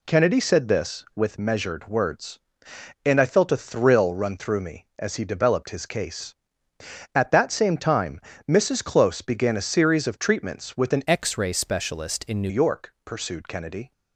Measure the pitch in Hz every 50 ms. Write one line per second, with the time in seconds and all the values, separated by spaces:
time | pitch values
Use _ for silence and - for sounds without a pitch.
0 | _ - 165 160 160 180 226 262 - - 190 156 131 104 104 82 78 - - -
1 | - _ _ 107 110 107 - - 101 110 113 104 - 95 82 - - 92 104 113
2 | 101 80 73 _ - - - _ _ _ _ _ _ - - - - - - _
3 | _ 143 139 139 135 131 - 190 180 - 147 123 - - - 117 117 131 127 113
4 | 98 87 87 92 101 101 98 - - - 107 101 92 85 78 - _ _ _ -
5 | - 104 - - 110 95 104 92 117 123 107 85 - - - 85 - _ - 117
6 | 92 78 - - - - _ _ _ _ _ _ _ _ _ _ - - - -
7 | - _ _ 139 123 - - 170 240 269 - - 220 196 170 - - 160 151 117
8 | 92 78 73 80 _ - - - _ - 156 208 - - 277 - - - - 160
9 | 117 95 - - - - 120 101 123 120 110 101 92 - - 175 160 160 160 156
10 | 139 123 - _ - - 214 - - 92 - - - - - - 127 127 143 143
11 | - - 165 - - - - - 101 90 90 - - - 101 87 - - 87 80
12 | 78 82 - - - - 110 101 98 95 95 117 156 151 - - - - _ _
13 | _ - 117 110 - - - 160 - - - 92 82 82 90 98 127 _ _ _
14 | _ _ _